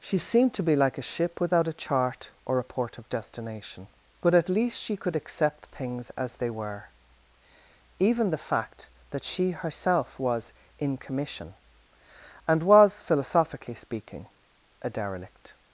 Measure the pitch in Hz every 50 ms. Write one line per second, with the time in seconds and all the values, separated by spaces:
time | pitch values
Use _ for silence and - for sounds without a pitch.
0 | - - 202 180 - - - 233 262 247 - - 170 160 151 139 139 135 - -
1 | 127 - - - 170 170 - - 175 170 180 170 165 165 156 - - - 147 131
2 | 127 127 123 _ - - _ _ _ - 131 127 123 - - 131 123 113 - -
3 | 113 _ - 113 107 - - 120 113 113 110 107 - - - 92 95 - _ _
4 | _ _ _ _ - 170 170 175 165 185 185 214 240 240 - - - - 214 196
5 | - 185 160 151 - - - - 156 151 - - - - - - 131 123 123 123
6 | 120 - - - 131 120 - - 123 120 110 110 107 104 104 101 - - _ _
7 | _ _ - _ _ _ _ _ _ - - - - - - _ _ _ _ -
8 | 185 220 240 233 226 190 156 143 - - 147 117 113 - - - - - _ _
9 | - _ - 139 - - - - 185 185 170 - - 160 - - - 185 180 160
10 | 127 - - - 131 123 120 117 - - - - - _ _ - 151 143 135 131
11 | - - 135 135 147 - - - 82 82 101 _ _ _ _ _ _ _ _ _
12 | - - - - - - - - - - 160 160 165 185 208 214 208 196 - -
13 | - - 170 143 135 - - 170 160 - - 131 - - 117 - - _ 117 110
14 | - - - 76 90 - _ _ _ _ _ _ _ _ _ _ - 120 110 117
15 | 104 98 95 90 92 - _ - _ - - _ _ _